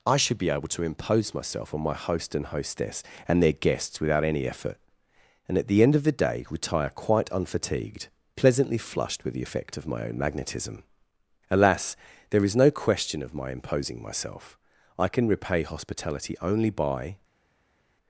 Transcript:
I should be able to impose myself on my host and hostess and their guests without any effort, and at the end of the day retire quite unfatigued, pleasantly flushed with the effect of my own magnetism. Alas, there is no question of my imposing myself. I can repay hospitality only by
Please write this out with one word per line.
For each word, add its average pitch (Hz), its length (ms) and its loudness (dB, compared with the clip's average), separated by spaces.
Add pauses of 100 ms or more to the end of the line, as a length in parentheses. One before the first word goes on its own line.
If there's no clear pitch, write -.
I 127 120 4
should 123 220 0
be 90 100 0
able 73 200 -2
to - 140 -4
impose 101 500 0
myself - 420 -6
on 78 60 -4
my 76 120 -2
host - 400 -4
and 71 140 -4
hostess - 560 -6 (240)
and 87 140 4
their 80 100 8
guests - 500 -2
without 76 220 2
any 76 240 0
effort, - 300 -6 (720)
and 92 120 0
at - 80 -2
the 101 160 8
end 139 120 8
of 147 100 2
the 151 60 4
day 62 380 0
retire 76 400 -2
quite - 420 0
unfatigued, 82 760 -4 (280)
pleasantly 127 440 4
flushed - 440 -4
with 60 120 -4
the 62 80 -4
effect - 360 -6
of - 100 -10
my 58 180 -4
own 57 120 -6
magnetism. 67 680 -6 (680)
Alas, 95 460 4 (340)
there 101 140 4
is 101 100 0
no 135 160 8
question - 520 -2
of 64 120 -10
my 65 160 -6
imposing 65 500 -6
myself. - 560 -12 (400)
I 95 120 0
can 120 180 2
repay 90 360 2
hospitality - 760 -8
only 107 300 0
by 71 480 -4 (920)